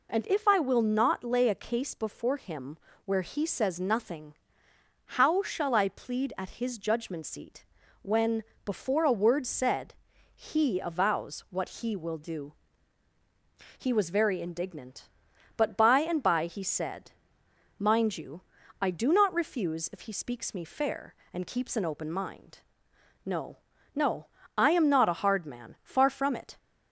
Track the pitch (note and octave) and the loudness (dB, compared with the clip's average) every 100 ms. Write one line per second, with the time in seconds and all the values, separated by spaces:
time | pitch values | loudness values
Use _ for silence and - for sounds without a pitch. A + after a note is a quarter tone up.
0 | _ A3 - G4 G#4 G4 C4 A#3+ A3 G#3+ | _ -4 0 2 4 2 2 2 2 2
1 | B3 - A#3+ B3 B3 G3 - A#3+ D4 - | 2 0 -2 2 2 0 -4 -4 -4 -6
2 | G#3+ - A#3+ C#4 - D3+ C3 D#3 _ - | -6 -2 -4 -4 -6 -8 -8 -12 _ -16
3 | - G3 F3 - D#4+ - G3+ E3+ F#3 A3+ | -2 -2 -2 -2 -2 0 0 0 -2 -2
4 | - D#3+ D3+ - _ _ _ _ _ _ | -2 -12 -12 -20 _ _ _ _ _ _
5 | _ - C#4 F#4 F#4+ - C#4+ A#3 G3+ - | _ 2 4 4 -2 -2 2 2 2 -4
6 | - B3 C4 - F#3+ - B3+ A#3 G#3 A#3 | -6 -4 -4 -4 -10 -4 -6 -4 -2 -2
7 | - E3+ D#3 D3 - - _ _ _ _ | -2 -8 -8 -12 -14 -20 _ _ _ _
8 | G3 A3 A3+ A3+ - _ - F#3 - C#4+ | -2 0 2 -2 -6 _ -8 -6 -2 2
9 | D#4+ G#3+ G#3+ C#4 B3+ - C4 D3 C3+ - | 2 4 4 4 -2 -2 0 0 -4 -18
10 | _ _ _ _ - D#4 D4 F#3 E3+ E3 | _ _ _ _ -4 2 2 2 -2 0
11 | G3+ D3+ B2 - - F3+ F#3 - A#3 G3+ | 2 2 -4 -12 -8 -6 -6 -4 -4 -4
12 | E3 D#3+ D#3 D#3+ C#3+ _ _ _ _ _ | -4 -6 -6 -6 -8 _ _ _ _ _
13 | _ _ _ _ _ _ - - B3+ A3+ | _ _ _ _ _ _ -20 -6 0 0
14 | E3+ F#3+ G#3+ F#3 E3+ E3+ F#3 E3 B2+ - | 2 2 2 0 -4 -4 -6 -6 -14 -18
15 | - _ _ _ _ - A3 G3 A3 C4 | -20 _ _ _ _ -2 0 4 6 6
16 | E4 E4 G3 E3+ E3+ G3+ F#3+ - D3+ F2 | 4 0 2 2 0 -4 -6 -2 -4 -4
17 | - _ _ _ _ _ _ _ G#3 A3+ | -14 _ _ _ _ _ _ _ 2 4
18 | A3+ F3 C3+ E3 _ _ - - F#3+ E3+ | 2 -2 -12 -14 _ _ -20 -4 -4 0
19 | B3 F#4 G4+ E4 D#4+ B3+ F3 D#3+ - - | 2 4 4 2 -4 -2 -2 -2 -8 -10
20 | - - - A#3+ - F#3 E3 - C#4+ - | -10 -8 -6 -6 -6 -8 -10 -4 -4 -4
21 | - _ _ F3+ F3+ B3 B3+ A#3+ F3 D3 | -10 _ _ -8 -4 -4 -2 -2 -2 -4
22 | D3+ F3 F3 D2+ - - _ _ _ _ | -4 -4 -6 -10 -20 -20 _ _ _ _
23 | _ _ - F3 C3+ - _ _ _ - | _ _ -6 -4 -6 -14 _ _ _ 0
24 | C#4 D3 - _ - - A#3+ F4 D4+ C#4 | 0 0 -10 _ -8 2 4 6 4 6
25 | G#3 E3+ G3+ G3 D#3 A#2+ A2+ - _ - | 4 2 2 0 -2 -12 -14 -18 _ 2
26 | C4+ - C#4 C4 - - _ _ _ | 2 2 -2 -2 -8 -20 _ _ _